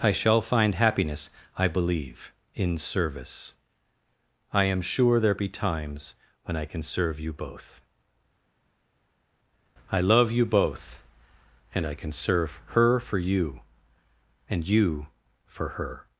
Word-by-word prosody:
I 110 - +6
shall 110 +3 +4
find 110 -3 +2
happiness, 90 -10 +1 0.3
I 95 - +3
believe, 85 -7 -3 0.2
in 90 -3 -1
service 80 -4 -2 1.0
I 100 -1 +5
am 95 -1 +1
sure 120 +6 +3
there 110 -2 +3
be 100 0 -3
times 75 -6 -5 0.3
when 85 - -4
I 75 - -3
can 80 +1 -7
serve 80 0 -1
you 80 +1 -5
both. 75 - -12 2.1
I 95 - +2
love 110 +5 +5
you 120 0 +3
both 105 -3 0 0.7
and 80 - -1
I 75 - -4
can 75 0 -8
serve 80 0 0
her 120 +1 +5
for 115 -4 -3
You 90 -7 -1 0.9
and 85 -2 -3
you 90 -9 +2 0.4
for - - -6
her. - - -8
90 Hz, 130 wpm, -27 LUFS, 80-105 Hz, 2.1 s, I